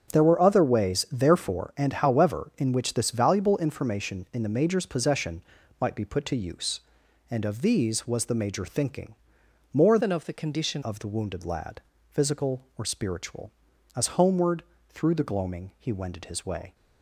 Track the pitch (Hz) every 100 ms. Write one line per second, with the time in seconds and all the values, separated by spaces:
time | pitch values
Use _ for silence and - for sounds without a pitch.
0 | _ 156 156 170 180 208 147 117 95 92
1 | - 123 139 175 - 90 - - 143 -
2 | 143 127 180 73 - - 135 127 - -
3 | - 117 123 196 202 202 160 - 131 101
4 | - 95 90 120 107 113 160 185 175 123
5 | 143 139 - 85 _ _ _ _ 123 -
6 | 104 - - 131 87 - - - _ _
7 | _ _ _ 117 104 107 185 233 110 110
8 | - 117 - 117 104 98 90 - 143 -
9 | 90 - _ _ _ _ _ 131 185 220
10 | 208 175 - - 156 147 156 151 113 107
11 | 107 107 104 92 85 82 - - _ _
12 | _ - 143 147 139 127 _ - 107 -
13 | 101 87 - - - _ _ _ _ -
14 | - - 185 185 175 170 _ _ _ -
15 | 156 160 143 101 92 90 95 _ - 98
16 | 92 87 - 85 - 82 - _ _ _